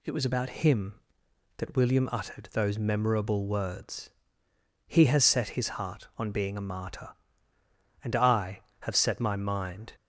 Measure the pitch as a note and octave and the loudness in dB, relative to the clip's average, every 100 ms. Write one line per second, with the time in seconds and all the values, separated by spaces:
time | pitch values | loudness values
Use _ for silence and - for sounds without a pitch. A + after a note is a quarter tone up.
0 | - D#3 B2+ B2 B2+ - D#3 A#2 F#2+ - | -4 -2 0 -2 -4 2 4 4 0 -10
1 | _ _ _ _ _ - - - B2 C3 | _ _ _ _ _ -10 -2 2 4 4
2 | C3 A#2 - - - - G#2 G#2 G#2 G#2 | 2 -2 -6 -12 -6 0 0 0 0 2
3 | A2 A2 G#2 G#2 G2+ G#2 F#2+ F2+ - - | 2 0 2 0 0 -2 -2 -6 -10 -14
4 | - _ _ _ _ _ _ _ _ E3+ | -14 _ _ _ _ _ _ _ _ 4
5 | C#3 C#3+ - B2+ A2 - - - F#2+ F#2 | 6 6 4 2 -2 -4 -6 -6 -8 -8
6 | - - A2 G#2 G2 G2+ G2 F#2 F#2 - | -16 -8 -4 -2 -2 -4 -6 -6 -8 -10
7 | - - _ _ _ _ _ _ _ _ | -16 -18 _ _ _ _ _ _ _ _
8 | A#2+ A#2 B2+ A2+ F#2 G2 _ _ - - | -4 4 4 4 0 -10 _ _ -2 0
9 | - G2+ A2+ G2+ G2+ G2+ F#2 F2+ A2 - | 0 0 0 0 0 -2 -4 -8 -14 -18